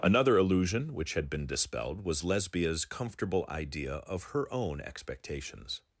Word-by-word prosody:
Another - - +8
illusion 95 - +4
which 80 - -2
had 70 - -1
been 75 0 -3
dispelled 95 +8 -1
was 80 -3 0
Lesbia's 90 -3 +1
comfortable 110 -6 -2
idea 75 -1 -4
of 95 +4 -7
her 145 0 -1
own 105 - -2
expectations. - - -8
90 Hz, 140 wpm, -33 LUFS, 75-100 Hz, -, Another